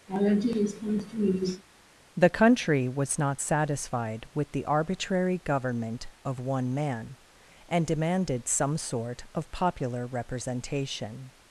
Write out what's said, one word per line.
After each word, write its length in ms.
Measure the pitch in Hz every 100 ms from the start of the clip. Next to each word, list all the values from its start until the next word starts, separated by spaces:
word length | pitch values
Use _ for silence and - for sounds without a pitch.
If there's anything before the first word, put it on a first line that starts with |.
| - 196 202 208 240 226 202 - 214 208 - 226 196 185 180 - - - - - - -
The 140 | 175
country 600 | - 226 247 - 143 127
was 280 | 135 139 -
not 240 | 143 135
satisfied 880 | - 151 151 143 - 123 113 113 -
with 180 | 151 147
the 140 | 143
arbitrary 760 | - 151 160 185 - 185 185 180
government 600 | - 143 127 120 113 117 - -
of 160 | 139 127
one 340 | 123 135 127
man, 440 | 135 151 117 113 131 - - - - -
and 180 | 175
demanded 640 | 160 156 160 185 180 123 -
some 300 | - 143 156
sort 480 | - 123 117 123 -
of 160 | - -
popular 560 | - 180 - 127 123 123
representation. 1200 | 127 117 127 127 123 - 143 135 - 107 127 131 - -